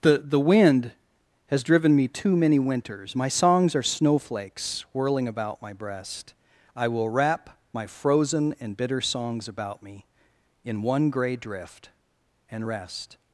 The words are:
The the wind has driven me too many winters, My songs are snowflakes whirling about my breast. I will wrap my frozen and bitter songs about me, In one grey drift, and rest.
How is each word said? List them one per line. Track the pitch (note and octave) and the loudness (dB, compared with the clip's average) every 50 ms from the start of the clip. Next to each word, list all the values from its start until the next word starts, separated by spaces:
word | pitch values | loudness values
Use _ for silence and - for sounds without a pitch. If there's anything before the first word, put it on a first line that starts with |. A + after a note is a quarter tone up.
The | - D#3+ D3 | 6 6 4
the | C#3 D3 C#3+ D3+ C#3+ | 4 0 0 0 2
wind | C#3 D#3+ F#3+ A3 G3+ D#3+ C3+ B2+ A#2+ A#2 - _ _ _ _ _ _ _ _ _ _ | 4 6 6 8 8 8 6 4 0 -2 -12 _ _ _ _ _ _ _ _ _ _
has | _ C#3+ C3+ A#2+ | _ -4 -4 2
driven | - E3 E3+ D#3+ D#3 D3+ | 4 4 4 6 4 4
me | C#3 C3 | 4 2
too | A#2+ - - - G3+ F#3 | 0 -4 -4 -2 0 2
many | E3+ E3 D3+ D3+ | 2 4 4 2
winters, | C#3 C3 C3+ C3 B2 - - G#2 G2 G2 F#2+ - | 2 2 0 -4 -4 -6 -10 -16 -14 -16 -8 -6
My | C3 B2+ | -4 -4
songs | C3 - - F3+ F3 F3+ F#3 F#3 E3 - | -2 0 2 4 4 6 6 4 2 2
are | C#3 A#2+ | 0 -2
snowflakes | - - - D#3 D3 D3 C#3+ - - A#2+ G#2 G2+ G2 _ - - - - - - _ - | -2 -2 2 2 4 4 2 0 -4 -10 -10 -10 -12 _ -10 -8 -8 -8 -10 -12 _ -6
whirling | C3 C3 C#3 C#3+ C3+ B2+ | -4 -2 -2 -2 -2 -2
about | A#2+ G#2+ A2+ G#2+ G#2+ - _ | -4 -4 -6 -6 -6 -8 _
my | - G#2 G2+ | -14 -16 -14
breast. | G2 G#2+ G2+ G2 F#2+ F#2+ - - - - - _ _ _ _ _ _ _ _ _ | -12 -10 -10 -10 -10 -12 -12 -14 -14 -16 -20 _ _ _ _ _ _ _ _ _
I | B2 A#2+ | -2 -2
will | A#2 A#2 A#2 A2+ A2 | -2 0 -2 -2 0
wrap | A2+ C3 C#3+ D3+ E3 - _ - - _ _ _ - | 0 2 2 2 0 -2 _ -20 -20 _ _ _ -10
my | A2+ A2 | -10 -10
frozen | - - - - C#3+ C#3+ D3+ D3+ C#3 D#3+ D#3 D3+ D3+ C#3+ _ | -10 -14 -4 0 2 2 2 2 0 0 0 0 -2 -4 _
and | B2+ G#2+ G2+ | -10 -12 -6
bitter | - B2 A#2+ C3+ C3 | -6 -4 -4 -4 -4
songs | - - - B2+ A#2+ A#2+ A#2 A2+ G2 | -2 -4 -4 -4 -6 -6 -6 -6 -8
about | A#2 G2 A2 G#2+ G2+ G2+ - - | -10 -10 -10 -10 -10 -10 -14 -16
me, | G2+ G2+ G2 _ _ _ _ _ _ _ _ _ _ _ _ _ | -20 -20 -20 _ _ _ _ _ _ _ _ _ _ _ _ _
In | A#2+ A2 G#2 | -6 -6 -2
one | G#2 A#2+ C3 C#3+ D3+ D3+ | -2 0 0 2 2 0
grey | C3+ C3+ B2+ B2 B2+ | 0 0 -2 -2 -4
drift, | A#2+ - A2+ G2+ F#2 F2 - - - - - _ _ _ _ _ _ _ _ _ _ _ _ | -8 -8 -10 -10 -10 -12 -14 -18 -20 -20 -20 _ _ _ _ _ _ _ _ _ _ _ _
and | A2+ A2 A2 | -10 -8 -6
rest. | A2+ A2+ G2+ F2+ F2 - - - _ - _ _ _ | -6 -6 -6 -8 -12 -14 -14 -14 _ -20 _ _ _